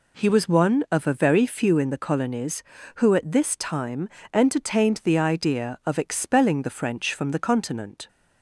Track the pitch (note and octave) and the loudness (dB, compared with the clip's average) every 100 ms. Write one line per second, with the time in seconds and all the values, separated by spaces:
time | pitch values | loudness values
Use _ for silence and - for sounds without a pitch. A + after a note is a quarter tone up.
0 | _ - G#3 G#3+ F3+ E3 F3+ B3+ - D#3+ | _ -2 2 2 4 4 4 2 0 -2
1 | - C3 C#3+ E3+ B3 - G#3+ D#3 C#3 C3+ | -2 0 2 4 2 0 2 2 0 -4
2 | - C#3+ B2+ B2 C3+ - _ - - - | -2 -2 -2 -4 -6 -8 _ -20 -20 0
3 | A3+ F#3+ D#3 F#3+ D4+ - - D3+ B2 B2 | 2 2 2 0 0 -6 -6 -4 -4 -6
4 | F#3+ - - G#3+ C4 C#4 - A3 A3 G#3+ | -8 -12 -4 2 2 0 -2 0 2 0
5 | - D#3+ D#3+ E3 D#3+ B2+ A#2+ - - D3+ | 0 2 2 0 0 -2 -4 -6 -4 -4
6 | - - - C4 B3 D3 C3 - B2+ A#2 | -4 -8 0 2 4 0 -4 -6 -6 -4
7 | - - C#3+ D#3+ - A#3 - A#2 G2+ - | -6 -4 -4 -2 0 0 0 -8 -8 -14
8 | - _ _ _ | -20 _ _ _